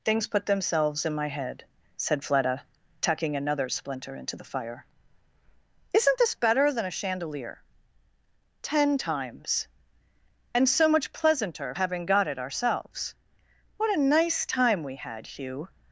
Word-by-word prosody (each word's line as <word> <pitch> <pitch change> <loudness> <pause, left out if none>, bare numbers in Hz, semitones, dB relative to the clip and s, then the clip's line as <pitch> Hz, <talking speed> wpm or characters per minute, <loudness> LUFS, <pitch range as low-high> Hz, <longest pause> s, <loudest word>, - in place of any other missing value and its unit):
"Things 220 0 +2
put 205 -1 -1
themselves 160 -7 +1
in 160 - 0
my 150 0 -2
head," 140 -3 -6 0.3
said 150 -2 -1
Fleda, 135 -2 +1 0.4
tucking 160 -2 +1
another 140 -2 -1
splinter 130 - -5
into 65 -1 -6
the - - -14
fire. 120 -1 -7 1.1
"Isn't 460 +3 +5
this 480 -2 +4
better 255 +6 +4
than 230 -5 -2
a 185 - -4
chandelier?" 165 - -5 1.0
"Ten 290 -1 +3
times!" - - -2 0.9
"And 255 +2 +5
so 315 +4 +6
much 315 -2 +2
pleasanter 210 - 0
having 180 +1 -2
got 200 0 +4
it 140 - -4
ourselves. 140 - -2 0.6
What 435 0 +1
a - - +3
nice 320 +4 +4
time 235 - +2
we 135 -1 -7
had, 115 -4 -9
Hugh?" 135 +5 -8
175 Hz, 140 wpm, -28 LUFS, -, 1.1 s, so